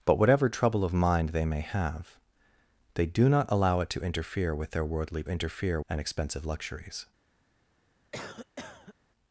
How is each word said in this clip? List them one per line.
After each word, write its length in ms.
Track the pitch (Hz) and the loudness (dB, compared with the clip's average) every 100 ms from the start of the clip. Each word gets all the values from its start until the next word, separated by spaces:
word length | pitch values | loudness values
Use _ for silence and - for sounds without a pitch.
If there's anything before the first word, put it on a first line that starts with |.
But 120 | - 78 | 4 6
whatever 320 | 107 139 131 | 6 6 2
trouble 340 | - 117 110 | 2 0 2
of 100 | 92 | 2
mind 360 | 90 87 85 80 | 4 4 4 2
they 160 | 80 | 0
may 160 | 80 76 | 0 -2
have, 560 | 78 101 82 78 - - _ _ _ _ _ _ _ | -4 -2 -2 -4 -12 -20 _ _ _ _ _ _ _
they 100 | - | -2
do 240 | 85 95 127 | 0 4 6
not 160 | 143 - | 6 2
allow 300 | 101 95 90 | 2 4 2
it 100 | 85 | 0
to 100 | - | -4
interfere 540 | 90 85 80 - 87 | -4 -4 -4 -2 -2
with 160 | 76 78 | -2 -4
their 140 | 82 | -4
worldly 380 | 78 80 80 78 78 | -2 -2 -4 -6 -4
interfere, 540 | 90 80 - 95 82 - | -4 -4 -4 -2 -2 -2
and 100 | 78 | -4
expensive 460 | 73 - 76 - | -4 -4 -4 -4
luxuries. 640 | 80 78 - - - - - _ _ _ _ _ _ _ _ _ _ - - - - - - - - - _ _ _ | -4 -4 -6 -10 -12 -14 -16 _ _ _ _ _ _ _ _ _ _ -12 -12 -14 -16 -14 -16 -18 -20 -20 _ _ _